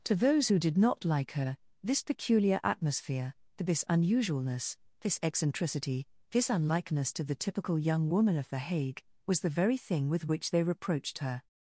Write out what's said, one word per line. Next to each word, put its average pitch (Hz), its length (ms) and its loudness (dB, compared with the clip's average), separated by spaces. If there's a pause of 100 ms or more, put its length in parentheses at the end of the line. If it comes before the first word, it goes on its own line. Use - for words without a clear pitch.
To 214 100 2
those 269 340 2
who 202 100 4
did 165 220 2
not 226 260 2
like 151 280 0
her, 135 240 -2 (260)
this 247 200 -2
peculiar 202 600 2
atmosphere, 131 720 -4 (220)
this 170 320 0
unusualness, 170 880 0 (240)
this - 220 -4
eccentricity, 147 840 -2 (240)
this 247 180 0
unlikeness 156 640 0
to 151 120 -4
the 139 100 -2
typical 185 440 -2
young 160 300 2
woman 190 280 4
of 139 120 -4
the 135 100 -4
Hague, 139 440 -4 (240)
was 190 140 0
the 175 80 0
very 185 280 0
thing 143 320 -2
with 160 180 -2
which 156 260 -2
they 170 120 2
reproached 165 560 -4
her. 127 220 -4 (240)